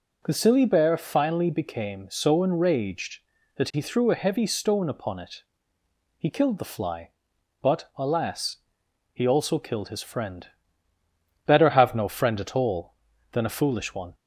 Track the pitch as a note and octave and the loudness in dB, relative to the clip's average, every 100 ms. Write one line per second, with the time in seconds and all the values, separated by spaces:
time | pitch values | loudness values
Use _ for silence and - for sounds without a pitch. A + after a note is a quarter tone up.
0 | _ _ - D3+ A3 C4 A#3+ E3+ D#3 D#3+ | _ _ -6 2 4 4 4 4 4 0
1 | - D3+ D3+ E3+ F3 D#3+ - A#2+ G#2 G2 | 0 0 0 0 0 -2 -4 -6 -6 -8
2 | F#2+ - D3+ D#3+ F#3 E3+ F3+ C#3 G2+ F2+ | -12 -2 2 2 2 2 2 2 -2 -6
3 | - - _ _ _ - C3 D3 - A#3+ | -12 -14 _ _ _ -4 -2 -2 -2 0
4 | A#3+ - F#3 G3 A3+ - - G#3 E3+ A#2+ | 2 2 0 0 -2 -2 0 0 0 -4
5 | - F#2 F2 - _ _ _ _ _ _ | -6 -8 -12 -18 _ _ _ _ _ _
6 | _ _ D#3+ - C#4 G#3 - - F2+ E2+ | _ _ -6 0 0 0 -8 -6 -6 -6
7 | - _ _ _ _ _ C3 D#3+ - - | -12 _ _ _ _ _ 0 0 -4 -6
8 | C3+ E3 A#2 - - - _ _ _ _ | -2 -2 -2 -6 -10 -10 _ _ _ _
9 | _ - B2 C#3+ - D#3+ - A2+ G2 G#2+ | _ -2 2 2 0 -4 -4 -6 -6 -10
10 | - B2+ G#2 F2+ - _ _ _ _ _ | -8 -8 -6 -10 -18 _ _ _ _ _
11 | _ _ _ _ - D3+ D#3 C3+ B2 A#2 | _ _ _ _ 4 6 8 8 6 4
12 | G2+ - B2+ G#2 F#2+ C3 B2 F2 - _ | -4 0 0 0 -4 -2 -2 -4 -8 _
13 | _ _ _ A#2+ A2+ - D3 A2 - G2+ | _ _ _ -4 -4 0 0 0 -4 -10
14 | F2+ - | -12 -16